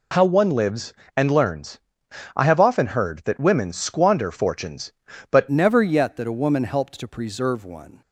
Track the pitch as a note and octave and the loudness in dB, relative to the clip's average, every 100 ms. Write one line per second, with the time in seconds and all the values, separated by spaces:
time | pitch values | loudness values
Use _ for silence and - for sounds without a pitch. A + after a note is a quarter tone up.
0 | _ F3+ F#3+ F#3 G#3 B2+ G#2 A2+ - _ | _ 2 4 4 2 2 0 -2 -10 _
1 | - - C#3 D3 A2 D#2 C#2+ - _ _ | -6 -2 2 2 2 -4 -14 -20 _ _
2 | _ - - - C#3+ D#3+ A3 B3 A#2+ A2+ | _ -20 -8 0 2 6 4 4 -2 -2
3 | F#2 D#2 - - D#3 E3+ F#2 E2+ - - | -4 -4 -6 0 2 2 -2 -8 -8 0
4 | F#3 F#3 F#2+ - F#2+ D#2 F2+ C#2 - _ | 2 2 -4 -2 -4 -2 -10 -12 -16 _
5 | _ - - C3+ - D3 F#3+ A#3+ G#3 D3+ | _ -20 2 2 2 0 2 2 2 0
6 | C3 - A#2 A#2 D3 C#3+ A#2+ C#3 C3 - | 0 -4 -8 -4 -2 -2 -2 -4 -6 -10
7 | B2 - A2+ G2 B2+ A#2+ F#2+ E2 D2 - | -14 -10 -10 -4 -4 -4 -10 -18 -18 -20
8 | _ | _